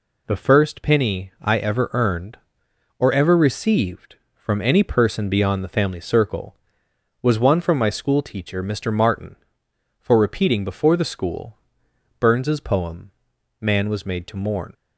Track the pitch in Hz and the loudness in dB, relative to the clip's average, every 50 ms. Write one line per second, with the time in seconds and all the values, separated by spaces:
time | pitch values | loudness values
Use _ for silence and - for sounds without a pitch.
0 | _ _ _ _ _ - - - - - 135 147 151 - - - - 147 151 147 | _ _ _ _ _ -6 -6 -2 4 4 4 4 4 2 -4 -8 0 0 2 2
1 | 135 110 98 92 95 95 _ _ - 104 110 107 104 107 104 123 123 - - 123 | 2 0 -2 -4 -8 -12 _ _ 0 0 0 0 0 -2 -2 -2 -2 -2 -2 0
2 | 117 101 90 85 87 104 - _ _ _ _ _ _ _ _ _ _ _ _ _ | 0 0 0 -2 -6 -12 -16 _ _ _ _ _ _ _ _ _ _ _ _ _
3 | 123 127 117 139 147 165 175 170 160 135 - - - 214 220 170 104 90 92 - | 0 2 4 4 4 4 4 4 4 2 2 0 0 0 2 2 0 -2 -6 -12
4 | - _ - _ _ _ _ _ _ - 104 101 - 120 151 196 208 - - 127 | -20 _ -20 _ _ _ _ _ _ -2 -2 0 0 2 2 2 2 2 2 2
5 | 117 107 - - 104 98 98 101 101 98 98 95 92 90 - 110 101 95 92 85 | 2 2 0 -2 -2 0 2 2 2 2 0 -2 -4 -4 -2 -2 -2 -2 -4 -8
6 | - - - 117 107 - - - - 107 _ _ _ _ _ _ _ _ _ _ | -6 0 0 0 2 0 -4 -10 -10 -12 _ _ _ _ _ _ _ _ _ _
7 | _ _ _ _ - 123 113 107 117 131 156 170 - - 165 135 113 107 - - | _ _ _ _ 0 0 0 2 2 2 2 2 0 0 0 0 0 -2 -2 -4
8 | - 139 139 143 143 - - 98 85 - - 92 92 98 104 - - 120 107 107 | -2 -2 -2 -2 -2 -4 -12 -12 -12 -8 -8 -6 -6 -4 -6 -6 -4 -4 0 2
9 | 110 113 104 - - - - _ _ _ _ _ _ _ _ _ _ _ _ _ | 2 2 0 -2 -10 -18 -18 _ _ _ _ _ _ _ _ _ _ _ _ _
10 | _ - 123 113 107 - - - 196 175 120 101 98 95 - - - 156 170 175 | _ 2 4 4 4 2 0 -2 0 0 0 0 -2 -6 -6 0 2 2 2 2
11 | 160 - - - 95 87 85 85 - 117 - _ _ _ _ _ _ _ _ _ | -2 -6 -4 -6 -6 -6 -6 -6 -10 -14 -18 _ _ _ _ _ _ _ _ _
12 | _ _ _ _ - 113 113 123 127 147 151 147 _ - 107 95 87 85 82 90 | _ _ _ _ 2 2 2 2 0 -4 -4 -4 _ -2 -2 0 0 -4 -8 -12
13 | 95 98 _ _ _ _ _ _ _ _ _ _ 110 107 104 101 101 107 107 98 | -16 -20 _ _ _ _ _ _ _ _ _ _ -2 0 0 0 0 0 -4 -4
14 | - 92 90 90 87 - - 98 98 107 104 92 85 - - _ _ _ _ | -4 -6 -6 -6 -6 -8 -10 -6 -4 -4 -4 -4 -6 -8 -14 _ _ _ _